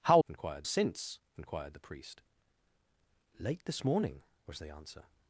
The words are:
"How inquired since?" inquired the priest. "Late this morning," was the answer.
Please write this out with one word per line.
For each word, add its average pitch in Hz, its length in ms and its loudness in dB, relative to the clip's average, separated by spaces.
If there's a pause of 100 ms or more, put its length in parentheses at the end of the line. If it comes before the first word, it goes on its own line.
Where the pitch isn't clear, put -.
"How 170 140 10 (120)
inquired 76 360 -8
since?" - 560 -2 (180)
inquired 76 360 -8
the 82 60 -18
priest. - 420 -16 (1160)
"Late 147 280 -4
this - 180 -6
morning," 131 400 0 (220)
was - 140 -12
the 78 100 -10
answer. 76 340 -16 (260)